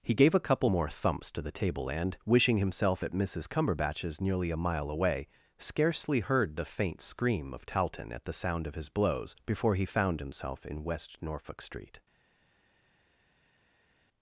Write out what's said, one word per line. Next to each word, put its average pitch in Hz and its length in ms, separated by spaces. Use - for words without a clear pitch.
He 117 120
gave 143 180
a 190 60
couple 135 320
more 85 220
thumps - 420
to - 100
the 73 80
table 71 400
and, 85 340
wishing 117 340
himself 95 460
at 82 120
Missus 95 340
Cumberbatch's 80 720
nearly 92 300
a 82 60
mile 80 340
away, 76 380
scarcely 151 640
heard 101 360
the 80 100
faint - 340
scream 85 540
of - 100
Talton 87 480
at 60 140
the 85 80
sound 85 320
of 73 80
his 76 160
blows 76 460
before 110 280
he 95 120
found 92 340
himself 67 460
in 76 180
West - 380
Norfolk 78 400
Street. - 380